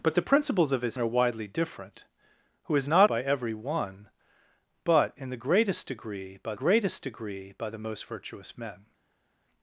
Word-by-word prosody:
But - - +2
the - - +5
principles 205 - +3
of 130 -3 +1
his 120 -1 0
are 120 - +1
widely 120 -2 +1
different; 105 -5 -6 0.6
who 150 - 0
is 140 -1 +1
not 190 +7 +8
by 120 - -1
every 130 -5 -1
one, 105 -5 -5 0.7
but 170 -2 +4
in 135 -2 -9
the 130 - -6
greatest 185 - +2
degree 100 -6 -8
by 110 +1 -6
greatest 195 - +2
degree 100 -6 -8
by 105 - -6
the 110 - -10
most 110 -1 -5
virtuous - - -8
men. 105 -3 -10
120 Hz, 170 wpm, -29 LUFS, 105-150 Hz, 0.7 s, not